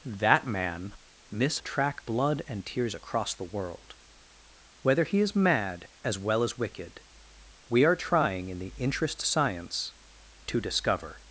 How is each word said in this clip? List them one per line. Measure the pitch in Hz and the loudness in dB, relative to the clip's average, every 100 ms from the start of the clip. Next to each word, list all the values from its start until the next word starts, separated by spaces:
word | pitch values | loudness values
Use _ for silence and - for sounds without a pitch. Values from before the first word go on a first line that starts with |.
That | 135 101 107 147 135 | -8 0 6 6 4
man, | 98 90 85 98 - - - - | -2 -2 -4 -10 -14 -20 -20 -10
Miss | 101 135 - | -2 -2 -2
A | |
track | - - 143 - - | -4 0 0 -2 -4
blood | 113 143 151 - | 0 0 0 -4
and | 104 - | -8 -4
tears | - 120 82 | -2 -2 -4
across | - 117 - - | -4 -2 -2 -6
the | |
world. | 90 101 90 82 - - - - - - - - - - | -6 -6 -6 -8 -16 -20 -20 -20 -20 -20 -20 -20 -20 -2
Whether | 131 135 | 2 2
he | 156 196 | 4 2
is | 208 208 | 2 4
mad | 190 131 98 90 - - | 4 4 0 -8 -12 -6
as | 127 98 | -4 -2
well | 101 110 | 2 2
as | 117 - | 2 -2
wicked, | 110 - 85 - - - - - - - - | -6 -6 -14 -14 -20 -20 -20 -20 -20 -20 2
we | 120 151 | 6 6
are | 175 | 4
trying, | - 170 127 92 92 | 2 2 2 -2 -6
in | 90 | -6
the | 92 - | -8 -2
interests | 131 - 156 - - | -2 0 -2 -2 -2
science, | 165 135 87 90 - - - - - - - - | 2 0 -2 -8 -8 -8 -12 -20 -20 -20 -14 -4
to | 120 | -2
discover. | 95 - 123 95 78 - - | -2 -2 0 0 -4 -16 -20